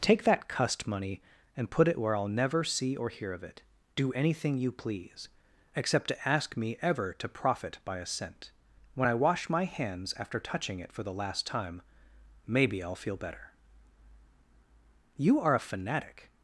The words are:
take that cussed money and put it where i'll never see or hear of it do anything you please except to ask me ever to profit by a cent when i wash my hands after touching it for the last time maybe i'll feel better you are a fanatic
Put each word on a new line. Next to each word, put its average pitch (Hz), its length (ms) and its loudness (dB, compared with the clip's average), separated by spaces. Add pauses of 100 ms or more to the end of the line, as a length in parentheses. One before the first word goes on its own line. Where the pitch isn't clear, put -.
take 214 220 6
that - 240 4
cussed - 400 0
money 98 340 -4 (340)
and 120 140 -2
put 160 180 6
it 170 120 2
where 110 160 2
i'll 101 120 0
never 131 360 2
see 131 340 -2
or 117 120 -2
hear 104 220 -6
of 90 120 -8
it - 180 -16 (340)
do 135 180 2
anything 151 440 2
you 127 140 2
please - 580 -6 (460)
except - 320 2
to - 220 -2
ask 143 280 0
me 113 240 -2
ever 123 320 0
to - 160 -6
profit - 560 0
by 95 140 -4
a 90 60 -6
cent - 460 -8 (440)
when 127 120 2
i 120 80 4
wash 147 360 2
my 175 160 2
hands 98 520 -4
after 113 220 -4
touching - 400 -6
it - 140 -12
for 113 100 -6
the 95 100 -6
last 98 320 -4
time 90 360 -6 (680)
maybe 110 340 2
i'll 87 140 -6
feel 98 220 -6
better - 340 -10 (1700)
you 214 240 6
are 160 120 4
a 117 60 6
fanatic - 720 -6 (120)